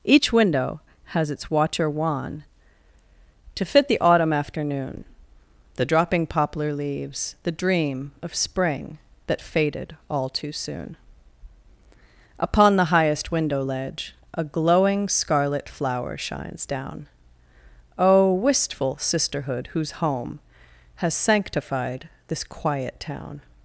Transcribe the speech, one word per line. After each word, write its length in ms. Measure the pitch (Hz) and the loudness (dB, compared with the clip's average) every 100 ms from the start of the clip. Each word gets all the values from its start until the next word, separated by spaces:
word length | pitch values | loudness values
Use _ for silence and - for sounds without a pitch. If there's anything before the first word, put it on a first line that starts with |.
Each 300 | - 285 - | 6 6 6
window 460 | 233 214 143 127 156 _ _ - | 4 4 2 -2 -6 _ _ -4
has 200 | 170 151 | -2 -2
its 220 | 143 - | -4 -2
watcher 360 | 151 156 - 156 | 0 2 0 -2
wan 560 | 151 160 139 127 156 - _ _ _ _ _ _ - - _ - | 0 -2 -2 -6 -10 -14 _ _ _ _ _ _ -20 -20 _ -16
To 100 | - | -8
fit 280 | 190 285 277 | 4 4 4
the 100 | 247 | 2
autumn 320 | 170 170 160 | 6 6 4
afternoon, 720 | 151 147 - 147 139 135 - - - - - _ _ _ | 0 -2 -4 -4 -4 -6 -10 -16 -20 -20 -20 _ _ _
The 100 | - | -4
dropping 420 | 127 160 170 175 160 | 2 2 2 0 0
poplar 460 | 165 147 151 151 | 0 0 -2 -4
leaves, 640 | 147 143 139 139 139 - - | -2 -4 -4 -6 -8 -10 -6
the 80 | 175 | -8
dream 600 | 160 185 185 147 131 143 - | -2 0 2 0 -2 -8 -12
Of 140 | - - | -10 -6
spring 600 | - - 175 135 - 151 _ - - | -4 0 0 -2 -8 -16 _ -16 -4
that 160 | - | -4
faded 540 | - 165 151 147 135 156 _ | -2 0 0 -2 -12 -16 _
all 220 | 143 131 | -4 -4
too 220 | - 147 | -6 -8
soon. 460 | - - 143 76 - - - - _ - - - - - - - _ _ - | -8 -10 -10 -12 -16 -20 -20 -20 _ -20 -20 -20 -20 -20 -20 -20 _ _ -8
Upon 360 | - 208 208 196 | 0 6 6 6
the 100 | 170 | 4
highest 460 | 170 156 151 - | 4 4 0 -2
window 320 | 165 156 139 | 0 0 0
ledge 520 | 135 131 131 151 - - - | -2 -4 -6 -10 -14 -16 -10
A 100 | - | -6
glowing 640 | 151 170 160 175 196 196 202 | -4 0 4 6 4 2 -2
scarlet 600 | - - 151 143 143 - | -2 0 0 0 -2 -6
flower 480 | - 135 127 - - | -6 -2 -2 -4 -8
shines 480 | - - - - - | -8 -8 -8 -10 -8
down. 400 | 131 135 - 147 _ _ _ _ - - - _ - | -6 -8 -12 -16 _ _ _ _ -20 -20 -20 _ 2
Oh, 360 | 185 190 190 | 6 6 6
wistful 640 | 185 247 269 - - 135 131 | 4 2 2 -2 -2 -4 -2
sisterhood, 720 | - 165 - 139 127 123 - | -4 -2 -2 -4 -4 -6 -4
whose 200 | 160 156 | -4 -4
home 480 | - 160 131 117 - _ - - - - - | -2 -2 -2 -6 -12 _ -20 -20 -20 -20 -4
Has 180 | 170 | -2
sanctified 960 | - - 208 190 156 - 135 123 127 - - - | 0 2 2 2 -4 -2 -4 -2 -6 -12 -20 -8
this 160 | 160 | -8
quiet 520 | - - 160 139 127 - | -8 -4 -2 -2 -4 -8
town! 460 | - 135 - 147 - - | -10 -10 -10 -14 -16 -20